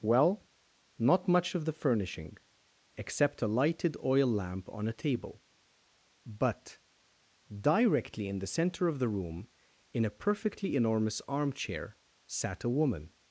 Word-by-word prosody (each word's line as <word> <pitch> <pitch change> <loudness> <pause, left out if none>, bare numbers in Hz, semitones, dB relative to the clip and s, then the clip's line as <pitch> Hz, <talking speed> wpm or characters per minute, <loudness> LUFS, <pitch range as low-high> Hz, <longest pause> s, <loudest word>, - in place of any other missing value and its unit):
"Well, 130 - +4 0.5
not 180 +11 +4
much 180 0 +4
of 170 -4 -2
the 160 - -1
furnishing, 105 - -1 0.6
except 145 -3 0
a - - +2
lighted 150 +8 +1
oil 135 +1 +4
lamp 95 -5 -2
on 105 0 -4
a 115 - -1
table. 125 +1 -3 0.8
But, 105 -2 -3 0.7
directly 110 - +2
in 100 0 -3
the 95 - -5
center 175 - +1
of 155 -5 -1
the 125 -2 +1
room, 95 -1 -5 0.5
in 115 - +2
a 105 - -2
perfectly 205 - -1
enormous 110 -3 +2
armchair 140 -1 -3 0.3
sat - - -3
a 120 - +1
woman! 120 - 0
125 Hz, 135 wpm, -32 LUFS, 105-160 Hz, 0.8 s, Well